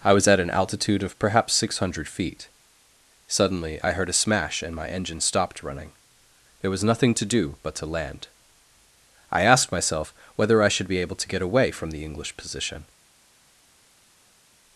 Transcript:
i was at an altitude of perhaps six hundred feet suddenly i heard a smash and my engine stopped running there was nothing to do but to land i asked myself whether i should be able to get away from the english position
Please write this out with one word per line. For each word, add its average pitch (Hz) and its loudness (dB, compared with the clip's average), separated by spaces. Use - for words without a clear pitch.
i 101 8
was 101 6
at 101 8
an 87 0
altitude 95 0
of - -8
perhaps 107 2
six - 0
hundred 82 -4
feet - -6
suddenly 87 0
i 90 2
heard 90 -2
a 87 -4
smash - 0
and 82 -8
my 80 -8
engine 85 -6
stopped - -2
running 69 -10
there 98 -2
was 95 -2
nothing 117 2
to - -2
do 98 0
but 78 -6
to - -8
land 78 -8
i 85 0
asked 123 4
myself 82 -4
whether 110 4
i 101 4
should 98 -2
be 92 0
able 87 -4
to - -6
get 95 -2
away 98 2
from 82 -8
the 76 -8
english 78 -10
position - -10